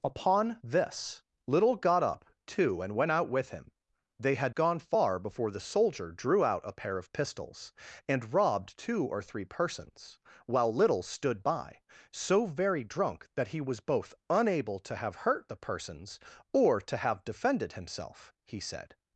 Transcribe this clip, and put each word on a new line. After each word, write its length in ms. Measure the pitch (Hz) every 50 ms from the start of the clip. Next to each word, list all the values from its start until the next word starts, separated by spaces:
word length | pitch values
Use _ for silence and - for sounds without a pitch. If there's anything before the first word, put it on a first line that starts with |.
| -
Upon 600 | 135 - - - 185 185 202 220 233 226 - -
this 600 | 117 127 175 - - - - - - - - _ _ _ _ _
Little 300 | - 135 165 208 247 254
got 260 | 190 - 175 175 180
up, 220 | 151 104 - - _ _ _ _ _
too, 360 | - - - 180 123 92 85
and 140 | 92 95 104
went 160 | 110 143 165
out 160 | 156 165 175
with 220 | - 120 135 127 -
him. 200 | - 82 - - _ _ _ _ _ _ _ _ _
They 180 | - 113 135 139
had 200 | 127 135 131 113
gone 240 | - 160 170 175 160
far 400 | - _ - 220 170 107 92 90
before 320 | 95 104 - - 117 107
the 80 | 98 101
soldier 540 | - - - 202 226 208 - - 95 82
drew 320 | 82 - - 127 175 202 160
out 180 | 120 101 87 -
a 80 | 104
pair 260 | - - - 107 98 92
of 120 | 90 _
pistols, 640 | - - 143 - - - 76 62 - - - - _ - - - - - _
and 260 | - 139 131 113 110
robbed 460 | 123 190 208 160 107 98 92 - - -
two 280 | - - 240 208 143
or 140 | - - 104
three 240 | 101 - - 110 95
persons, 760 | - - - 170 170 - - 80 - _ - - - - _ _ - - - _
while 260 | - 117 127 120 113
Little 300 | 110 131 202 226 127 92
stood 400 | - - - - - 135 117 101
by, 380 | - 143 165 131 - - - _ _ _ - - - _
so 340 | - - - - 180 208 240
very 380 | 196 143 143 190 196 185 151 117
drunk 440 | 101 - 160 196 139 87 - - _ _
that 140 | - 123 -
he 120 | - 160
was 200 | 143 131 123 110
both 340 | _ - 143 110 90 - - _ _ _
unable 480 | 165 208 240 220 185 151 120 107 98 95
to 160 | _ - 117
have 220 | 101 - 107 92
hurt 320 | - - 233 277 - - _
the 80 | 107
persons, 640 | - - - 98 85 - - 82 73 90 104 - - - - - - - _
or 280 | - 269 254 165 120 101
to 140 | - - 139
have 280 | 117 - 123 110 92 _
defended 480 | 117 104 - - 247 285 202 113 85
himself, 600 | - - 87 85 - - 82 - - - - - _ _ _
he 160 | _ - 101
said. 340 | - - 95 - - - - _ _ _ _